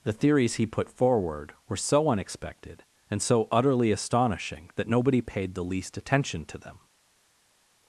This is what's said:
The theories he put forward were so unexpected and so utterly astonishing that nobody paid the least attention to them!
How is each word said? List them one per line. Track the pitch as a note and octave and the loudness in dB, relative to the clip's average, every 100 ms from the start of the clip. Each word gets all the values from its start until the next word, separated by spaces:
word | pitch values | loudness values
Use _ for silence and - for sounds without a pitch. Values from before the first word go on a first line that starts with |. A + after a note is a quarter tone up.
The | A2+ | -4
theories | G#2+ D3 D3 A#2 | 0 2 4 2
he | - | 0
put | A2 - F#2 | -2 -2 -6
forward | - B2+ A#2+ F2 D2 D2 - _ | 0 2 2 0 -6 -12 -18 _
were | G2+ | -6
so | - C#3+ D#3 | 0 2 2
unexpected | G#2+ F2 - D#2+ - - E2+ _ _ _ | 0 -2 -10 -12 -14 -18 -18 _ _ _
and | G#2 | -4
so | - A#2+ G#2+ | 2 2 4
utterly | A#2 C3+ B2+ A#2 | 2 4 2 2
astonishing | G2 - A#2+ B2 F2 - - D#2+ | 0 0 0 2 -2 -8 -12 -10
that | - G2+ | -8 0
nobody | A#2 B2 B2+ | 2 2 0
paid | - G#2+ F#2+ | -2 -6 -6
the | F#2 | -6
least | F2+ F#2+ - | -4 -6 -6
attention | - - C#3 C3+ E2 | -12 0 0 0 -8
to | D2+ - | -10 -14
them! | - - _ _ _ _ _ _ _ _ _ _ | -16 -20 _ _ _ _ _ _ _ _ _ _